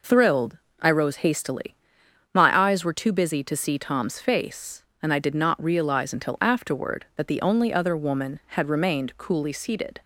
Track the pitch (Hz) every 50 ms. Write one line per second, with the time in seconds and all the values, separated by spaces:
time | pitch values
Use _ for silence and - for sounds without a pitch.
0 | - - 247 247 240 202 143 131 117 - - _ _ _ _ _ - 160 156 156
1 | 151 143 139 - - 165 151 - - - 131 - - - _ _ _ _ _ _
2 | _ _ _ _ _ _ _ 190 165 139 - 180 190 196 202 180 170 - 165 -
3 | - 226 190 190 180 160 160 143 139 - 151 139 - - 143 135 - - 143 131
4 | 117 - - - - - 247 170 - - - - - - - - _ _ _ _
5 | - 156 147 143 143 147 147 151 156 170 160 - 156 165 170 170 156 147 139 131
6 | 123 - - - - - - - - 226 247 247 - - 147 131 - - - -
7 | - _ _ - 151 - 151 - - 180 214 233 233 226 - 175 175 180 170 156
8 | 147 147 139 135 135 135 143 - _ _ - - 151 143 151 151 175 190 156 139
9 | 131 123 - - - - 185 156 147 151 139 - - - 226 - - - - -
10 | _